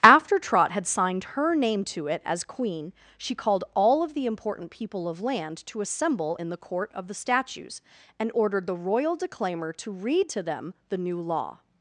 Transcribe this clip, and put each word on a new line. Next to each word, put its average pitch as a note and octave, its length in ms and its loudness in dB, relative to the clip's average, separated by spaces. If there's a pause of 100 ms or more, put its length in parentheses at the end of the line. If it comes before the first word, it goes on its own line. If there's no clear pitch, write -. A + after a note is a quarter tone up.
After D#4 360 8
Trot - 320 4
had F3+ 160 -4
signed F#3 360 0 (120)
her D#4 180 2
name A3 320 2
to D3+ 220 -6
it D3+ 180 -2
as F3 180 -2
Queen F3 480 -6 (280)
she - 160 -6
called G3+ 280 2 (120)
all B3 260 6
of D#4 140 -4
the C#4 100 -2
important G#3 460 -4
people F#3+ 360 -6
of E3+ 140 -6
land F3 460 -4
to - 120 -8
assemble G3+ 580 -2
in E3+ 140 -6
the E3+ 60 -4
Court F3+ 380 -6
of F#3 160 -10
the G#3 40 -10
Statues - 680 -4 (360)
and A3 160 -2
ordered G3+ 320 2
the F3+ 120 -4
Royal A#3+ 400 0
Declaimer F3+ 560 -6
to - 180 -12
read A#3 400 -2
to G3 140 -6
them D#3 320 -6 (140)
the F#3 100 -2
new F3+ 200 -4
law. D#3+ 420 -4 (200)